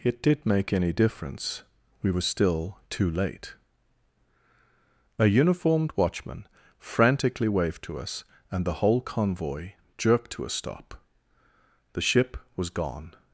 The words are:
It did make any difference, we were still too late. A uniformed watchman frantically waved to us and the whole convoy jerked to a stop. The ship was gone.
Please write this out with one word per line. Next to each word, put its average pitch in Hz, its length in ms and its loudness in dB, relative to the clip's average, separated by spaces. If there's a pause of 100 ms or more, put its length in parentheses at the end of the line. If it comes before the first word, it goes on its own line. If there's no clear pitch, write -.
It 123 200 -2
did 151 240 2
make 101 260 2
any 90 180 2
difference, - 680 -2 (400)
we 101 80 2
were 90 140 0
still 87 560 0 (100)
too 92 220 0
late. - 440 -6 (1600)
A 110 80 6
uniformed 160 680 2
watchman - 540 -4 (300)
frantically 123 720 0
waved 90 360 0
to 80 140 -10
us - 260 -10 (260)
and 90 140 -2
the 87 160 -2
whole 117 220 2
convoy 87 680 -4 (260)
jerked 117 340 2
to - 140 -8
a - 40 -12
stop. - 440 -10 (1000)
The - 80 -4
ship - 380 0 (180)
was 87 140 -4
gone. 78 440 -8 (200)